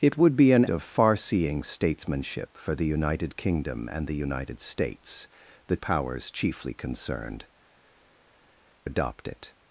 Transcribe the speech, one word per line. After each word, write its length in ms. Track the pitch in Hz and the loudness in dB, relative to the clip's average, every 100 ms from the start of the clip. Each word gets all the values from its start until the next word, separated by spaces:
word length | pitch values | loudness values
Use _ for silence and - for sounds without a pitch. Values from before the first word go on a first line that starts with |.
It 160 | 143 147 | 4 6
would 180 | 170 | 4
be 160 | 135 135 | 8 8
an 140 | 123 120 | 8 6
of 140 | 85 | 0
far 320 | - - 110 | -2 4 4
seeing 480 | 107 - 101 78 73 | 4 0 0 0 -2
statesmanship 920 | - - 87 76 - 69 67 - - | -6 0 0 0 -4 -4 -4 -8 -10
for 200 | - - | -10 -6
the 100 | 76 | -2
United 500 | 80 76 76 78 82 | 0 0 0 -2 -4
Kingdom 540 | - 101 82 69 58 58 | -4 -2 0 -2 -6 -6
and 160 | 80 76 | -6 -4
the 80 | |
United 460 | 73 69 67 67 62 | -4 -4 -4 -8 -10
States, 640 | - - 62 50 - - - - - - | -10 -4 -4 -4 -14 -14 -14 -20 -20 -20
the 120 | - 87 | -4 -4
Powers 560 | - 80 64 64 - | 0 -2 0 -6 -8
chiefly 420 | - 92 - 65 | -4 -4 -4 -10
concerned, 720 | - 65 62 - 60 57 55 - _ _ _ _ _ _ _ _ _ _ _ _ _ | -8 -8 -8 -6 -8 -8 -12 -16 _ _ _ _ _ _ _ _ _ _ _ _ _
adopt 460 | - 64 64 - - | -6 -2 -4 -6 -14
it. 240 | - - _ _ | -14 -20 _ _